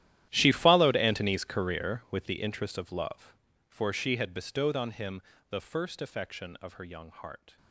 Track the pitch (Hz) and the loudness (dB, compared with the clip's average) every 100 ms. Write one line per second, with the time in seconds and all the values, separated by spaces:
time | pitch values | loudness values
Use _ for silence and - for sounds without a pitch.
0 | _ _ _ - 143 - 170 180 151 117 | _ _ _ 4 4 8 8 10 8 6
1 | 113 107 104 95 - - 90 85 90 117 | 2 2 0 -2 -2 -2 -2 -2 -4 -6
2 | - 95 - 92 104 - 101 - 90 90 | -6 -6 -4 -4 -6 -6 -6 -6 -6 -6
3 | 78 - - _ _ _ _ - 107 - | -6 -8 -20 _ _ _ _ -4 -2 -2
4 | 135 120 101 90 - - 147 143 117 101 | -2 -2 -2 -6 -8 -2 0 0 -4 -6
5 | 101 95 - - _ 101 - 160 175 - | -8 -8 -14 -20 _ -8 -4 -6 -6 -8
6 | 143 110 95 - 90 85 92 - 87 82 | -8 -6 -8 -8 -12 -12 -14 -14 -14 -14
7 | 80 - 82 69 - - _ | -16 -16 -16 -16 -20 -20 _